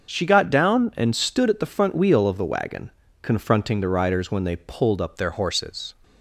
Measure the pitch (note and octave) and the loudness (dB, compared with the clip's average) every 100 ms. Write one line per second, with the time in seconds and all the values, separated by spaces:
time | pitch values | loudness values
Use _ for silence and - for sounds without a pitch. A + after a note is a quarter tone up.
0 | - - F3 G3+ E3 C#3 F3+ A#3+ A#3+ - | -10 -6 2 4 4 2 4 2 0 0
1 | A#2 A2+ - - B3 - D#3 - G3 - | -2 0 -2 0 0 0 -4 0 0 2
2 | G3 C3 G2+ F#2+ E2+ G1+ G1+ G1+ - _ | 4 4 4 0 -4 -4 -6 -10 -14 _
3 | _ _ - A2 - A2 - G#2 F#2+ F#2 | _ _ -2 -2 2 2 2 -2 0 0
4 | F#2 F#2 F2+ G2+ F2+ E2+ - - A#2+ F#2+ | 2 0 -2 -4 -2 -6 -10 -2 0 0
5 | E2+ - F2+ F#2 F2+ - - - - _ | -4 -4 -6 -2 -4 -4 -8 -14 -16 _
6 | _ _ | _ _